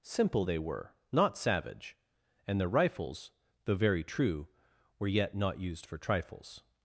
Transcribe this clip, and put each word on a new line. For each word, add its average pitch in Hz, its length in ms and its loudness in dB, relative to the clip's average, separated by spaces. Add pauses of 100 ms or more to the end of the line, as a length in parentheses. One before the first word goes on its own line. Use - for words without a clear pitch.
Simple 123 440 2
they 87 140 0
were, 78 360 -6 (180)
not 175 240 4
savage; - 600 -4 (500)
and 101 120 2
their 92 100 2
rifles, 98 640 0 (320)
Though 104 120 2
very 95 280 2
true, 85 440 0 (500)
were 101 100 -2
yet 101 280 0
not 98 260 0
used 90 260 -6
for 78 120 -10
trifles." - 640 -4 (220)